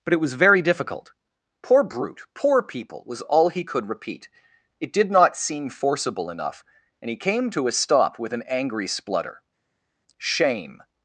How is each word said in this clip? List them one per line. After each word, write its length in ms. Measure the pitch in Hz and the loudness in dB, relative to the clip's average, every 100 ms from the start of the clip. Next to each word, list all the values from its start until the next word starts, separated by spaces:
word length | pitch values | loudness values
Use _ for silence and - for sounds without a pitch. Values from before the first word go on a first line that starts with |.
But 100 | - | 2
it 60 | 170 | 0
was 140 | 151 | 0
very 280 | 127 190 196 | 2 4 4
difficult. 500 | 165 175 - 82 - _ _ _ _ _ | 2 0 -2 -8 -12 _ _ _ _ _
"Poor 220 | - 254 | 4 4
brute, 380 | - - 82 - - | 4 -4 -8 -8 -20
poor 280 | - 285 269 | -2 2 2
people!" 420 | 208 123 107 - - | 0 -12 -10 -14 -12
was 160 | 117 | -12
all 280 | - 151 170 | 0 4 4
he 140 | 175 | 0
could 260 | 160 131 104 | -4 -4 -4
repeat. 380 | 107 - 80 - _ _ _ _ _ | -8 -8 -12 -14 _ _ _ _ _
It 140 | 147 | -4
did 180 | 202 202 | 0 4
not 240 | 196 165 - | 6 6 4
seem 340 | - 147 139 | -6 -6 -8
forcible 600 | - 139 143 131 95 85 | -2 -2 0 -4 -4 -8
enough, 340 | 85 73 - _ _ _ _ | -6 -8 -8 _ _ _ _
and 80 | 120 | -10
he 60 | 113 | -4
came 340 | 185 220 254 | -2 -2 -2
to 180 | 165 123 | -2 -2
a 40 | |
stop 460 | - - 143 95 - | -2 2 4 4 0
with 140 | 113 | -6
an 100 | 117 113 | -6 -4
angry 400 | 127 135 110 95 | -4 -2 -4 -6
splutter: 540 | - - 90 64 - _ _ _ _ _ _ _ _ | -8 -4 -4 -4 -12 _ _ _ _ _ _ _ _
"Shame!" 680 | - - 151 113 76 - - _ | -6 0 0 0 -8 -20 -20 _